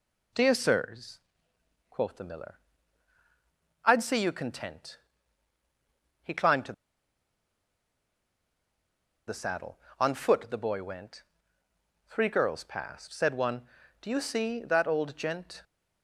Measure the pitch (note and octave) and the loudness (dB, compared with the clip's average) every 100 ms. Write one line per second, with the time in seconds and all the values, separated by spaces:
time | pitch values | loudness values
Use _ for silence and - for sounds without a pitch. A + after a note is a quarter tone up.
0 | _ _ _ - C4 A#3+ - G#2 - A2+ | _ _ _ 2 4 4 4 2 0 -12
1 | - - _ _ _ _ _ _ _ - | -18 -20 _ _ _ _ _ _ _ -4
2 | A2 - F2+ E2 - - _ _ _ _ | -4 -4 -12 -10 -12 -16 _ _ _ _
3 | _ _ _ _ _ _ _ _ A3 A#3+ | _ _ _ _ _ _ _ _ 6 6
4 | A3+ B3 F#3+ - C3 - F#2+ D2+ - - | 4 2 2 0 -6 -6 -10 -10 -18 -20
5 | _ _ _ _ _ _ _ _ _ _ | _ _ _ _ _ _ _ _ _ _
6 | _ _ - D#3+ F3 C#3 A#2 G#2+ _ _ | _ _ -10 2 4 4 0 -14 _ _
7 | _ _ _ _ _ _ _ _ _ _ | _ _ _ _ _ _ _ _ _ _
8 | _ _ _ _ _ _ _ _ _ _ | _ _ _ _ _ _ _ _ _ _
9 | _ _ - G#2 G#2 F2+ - - - - | _ _ -10 -6 -4 -6 -8 -16 -20 0
10 | C3 C3 - F3+ A2 A#2+ A2 G2+ F#2+ F#2 | 0 2 2 2 2 -6 -4 -4 -6 -12
11 | G#2 - _ _ _ _ _ _ _ _ | -12 -20 _ _ _ _ _ _ _ _
12 | _ - A3 F#3+ A#2 D#2+ - - - B1+ | _ -2 0 2 0 -2 -8 -8 -8 -14
13 | - - D#3 B2+ B2 A#2+ A#2+ - - _ | -16 0 0 2 0 -2 -10 -20 -20 _
14 | G3+ C4+ C#4+ A3+ A3+ A#3 D3+ E3 E3 D#3 | -4 -4 -2 -2 -2 -4 2 2 4 0
15 | D3 C#3 D#3 F3 F3+ - - _ _ _ | 0 -4 -6 -6 -10 -18 -20 _ _ _